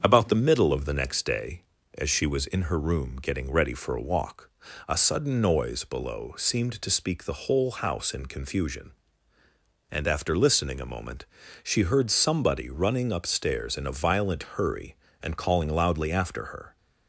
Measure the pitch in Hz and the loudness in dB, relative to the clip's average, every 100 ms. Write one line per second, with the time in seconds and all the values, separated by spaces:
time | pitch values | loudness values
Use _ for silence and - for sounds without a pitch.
0 | 107 120 - 110 139 151 82 69 73 71 | 8 8 8 4 6 6 6 4 0 -2
1 | 65 - - 57 57 82 _ _ _ - | -2 -2 -2 -4 -4 -12 _ _ _ -6
2 | 76 - 76 71 71 92 82 82 78 82 | -2 0 0 0 -2 -2 0 0 2 0
3 | 65 65 67 69 67 80 69 62 - 60 | 0 -6 -6 -4 0 2 2 -2 -4 -4
4 | 64 87 - - - _ - - - - | -2 -2 -2 -12 -20 _ -20 -16 -4 0
5 | - 147 147 127 101 80 60 62 - 64 | 2 2 0 2 4 4 0 -6 -6 -6
6 | 62 53 58 - - 123 120 117 - - | -6 -8 -10 -4 -2 -2 -2 -4 -2 -2
7 | - 87 - - - 131 127 - 107 62 | 0 -4 -4 -6 2 2 2 -2 -4 -2
8 | - 64 67 - 69 98 78 - - _ | -4 -6 -8 -8 -4 -2 -2 -4 -12 _
9 | _ _ _ _ _ _ _ _ _ 76 | _ _ _ _ _ _ _ _ _ -4
10 | 76 76 - 80 139 - 71 65 62 60 | -2 -2 0 4 4 4 -2 -6 -8 -8
11 | 57 62 - - - - - - 87 139 | -10 -12 -16 -20 -20 -16 -2 0 4 2
12 | 117 - - 160 101 69 62 69 95 127 | 2 2 2 2 2 0 -6 -2 0 0
13 | 123 87 - - 80 58 58 - 69 67 | -2 -2 -2 -2 -2 -2 -4 -6 -6 0
14 | 85 98 98 80 - - 87 - 80 - | 0 2 0 -4 -6 -2 -2 -2 -10 -18
15 | _ _ 82 80 - 90 76 78 87 78 | _ _ -6 -4 2 2 2 2 2 2
16 | 78 90 87 - - - - _ _ _ | 0 0 -2 -6 -10 -12 -16 _ _ _